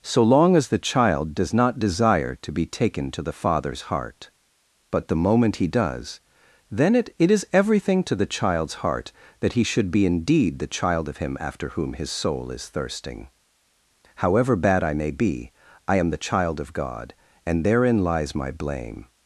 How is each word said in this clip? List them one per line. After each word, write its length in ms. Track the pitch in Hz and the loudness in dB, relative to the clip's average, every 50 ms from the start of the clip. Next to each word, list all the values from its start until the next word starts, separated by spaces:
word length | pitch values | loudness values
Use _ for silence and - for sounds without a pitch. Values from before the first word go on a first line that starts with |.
| - | -10
so 200 | - - 127 113 | 0 2 4 6
long 320 | 110 127 143 165 180 185 | 6 8 6 6 6 6
as 140 | 160 127 - | 4 4 2
the 100 | 117 104 | -2 -2
child 560 | - - - 131 120 107 80 69 78 80 76 | -2 -2 2 2 4 4 2 2 -2 -4 -2
does 180 | - 92 78 - | -2 -2 0 2
not 260 | 113 123 127 - 131 | 2 2 2 0 0
desire 560 | 110 104 85 90 113 113 101 82 65 62 64 | -2 -2 0 2 2 4 4 2 0 -4 -8
to 160 | - - - | -10 -10 -6
be 140 | 76 82 82 | -4 -4 -4
taken 460 | - - - 120 104 - 76 69 67 | -4 -2 -2 -2 -2 -2 -4 -6 -6
to 100 | - - | -6 -6
the 120 | 73 82 78 | -8 -8 -8
father's 500 | - - 95 82 76 67 71 64 - - | -2 -2 0 0 0 -2 -4 -8 -8 -8
heart; 480 | - - 71 60 55 - _ - - _ _ _ _ _ _ _ _ _ _ _ _ | -6 -6 -6 -6 -8 -14 _ -20 -20 _ _ _ _ _ _ _ _ _ _ _ _
but 200 | - 82 78 - | -4 -4 -2 -2
the 120 | 90 80 | 0 2
moment 360 | 85 95 110 120 120 107 98 | 2 4 4 4 4 2 0
he 100 | - 98 | 0 -2
does, 560 | 82 82 120 - 76 64 60 60 - - - _ _ _ _ _ _ _ _ _ _ | 0 0 0 0 0 -4 -8 -10 -14 -16 -18 _ _ _ _ _ _ _ _ _ _
then 240 | 107 101 143 190 233 | -2 0 2 2 2
it 160 | 247 233 - _ - | 2 0 -2 _ 2
it 140 | 165 175 | 4 4
is 140 | 214 202 - _ | 4 2 2 _
everything 520 | - 190 202 220 220 202 - - 190 185 175 | 2 2 4 4 2 2 2 2 0 0 0
to 100 | - 123 | 0 -2
the 120 | 95 101 | -2 -2
child's 480 | - - - 120 98 87 82 80 76 - | -4 -2 -2 0 0 2 0 -2 -4 -6
heart 360 | - - 90 67 60 - - _ - - - _ _ | -4 -2 -2 -2 -2 -6 -12 _ -20 -20 -20 _ _
that 140 | - 95 - | -2 0 2
he 100 | 120 110 | 0 0
should 260 | - - 123 107 90 | 2 0 0 0 2
be 160 | 80 101 101 | 2 2 2
indeed 540 | 90 87 85 82 - 160 165 117 82 69 64 | 2 2 0 0 2 2 2 2 0 0 -4
the 80 | 73 - | -8 -8
child 400 | - - - 90 85 82 80 71 | -6 -4 -2 0 0 0 -2 -4
of 80 | 71 | -6
him 200 | - 80 69 67 - | -6 -6 -6 -4 -6
after 300 | 76 71 - - 76 67 | -6 -8 -8 -8 -10 -8
whom 240 | - - 78 65 65 | -4 -4 -4 -4 -4
his 180 | - 76 71 | -8 -8 -8
soul 400 | - - - 95 73 65 64 62 | -6 -4 -4 -4 -4 -4 -6 -8
is 160 | 64 60 - - | -10 -12 -12 -8
thirsting. 600 | _ 78 67 62 - - - 69 60 55 53 - _ _ _ _ _ _ _ _ _ _ _ _ _ _ _ _ _ | _ -8 -6 -6 -8 -12 -12 -12 -12 -12 -16 -18 _ _ _ _ _ _ _ _ _ _ _ _ _ _ _ _ _
However 380 | - - 92 95 117 127 131 123 | -2 0 2 4 4 4 2 2
bad 300 | 87 78 101 95 92 87 | 2 4 2 2 4 2
I 100 | 78 73 | 0 -2
may 160 | 73 76 76 | -2 -2 -4
be, 400 | 69 - 117 98 73 60 60 - _ _ _ - - - _ - | -2 0 0 0 0 -4 -8 -14 _ _ _ -20 -20 -10 _ 0
I 80 | 98 | 2
am 160 | 95 85 85 | 2 2 2
the 80 | 78 - | -2 -4
child 420 | - - 110 95 90 85 80 76 | -4 -2 0 0 0 0 -2 -4
of 140 | 71 - - | -8 -8 -6
God, 400 | 82 71 64 60 57 58 62 - _ _ _ _ _ _ | -6 -6 -4 -6 -10 -12 -14 -18 _ _ _ _ _ _
and 180 | 85 85 82 80 | -2 0 2 2
therein 400 | 101 113 120 123 123 117 104 92 | 2 4 4 4 4 2 2 2
lies 300 | 87 82 80 76 71 - | 2 0 0 -2 -4 -4
my 160 | 78 67 67 | -6 -6 -6
blame. 560 | 80 80 78 71 69 65 60 57 55 55 53 _ _ _ _ | -6 -6 -6 -6 -6 -6 -8 -10 -12 -14 -16 _ _ _ _